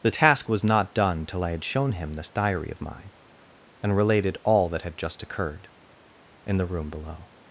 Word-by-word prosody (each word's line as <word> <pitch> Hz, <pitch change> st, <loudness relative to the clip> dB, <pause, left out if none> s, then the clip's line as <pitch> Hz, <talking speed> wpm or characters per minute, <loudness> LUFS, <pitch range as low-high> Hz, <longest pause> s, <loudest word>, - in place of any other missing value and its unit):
The 115 Hz, -, +3 dB
task 150 Hz, -4 st, +6 dB
was 110 Hz, -2 st, +1 dB
not 110 Hz, -2 st, +3 dB
done 95 Hz, -7 st, +1 dB
till 90 Hz, +4 st, -5 dB
I 85 Hz, -, -2 dB
had 80 Hz, -1 st, -6 dB
shown 135 Hz, +8 st, 0 dB
him 80 Hz, -8 st, -7 dB
this 75 Hz, 0 st, -6 dB
diary 100 Hz, -5 st, -1 dB
of -, -, -10 dB
mine, -, -, -12 dB, 0.7 s
and 100 Hz, -1 st, +1 dB
related 105 Hz, -2 st, +3 dB
all 105 Hz, -5 st, +5 dB
that 80 Hz, -1 st, -5 dB
had -, -, -9 dB
just -, -, -5 dB
occurred 75 Hz, 0 st, -7 dB, 0.8 s
in 100 Hz, -2 st, -1 dB
the 90 Hz, -1 st, 0 dB
room 85 Hz, -4 st, -6 dB
below. 80 Hz, +1 st, -12 dB
95 Hz, 200 wpm, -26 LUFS, 80-105 Hz, 0.8 s, task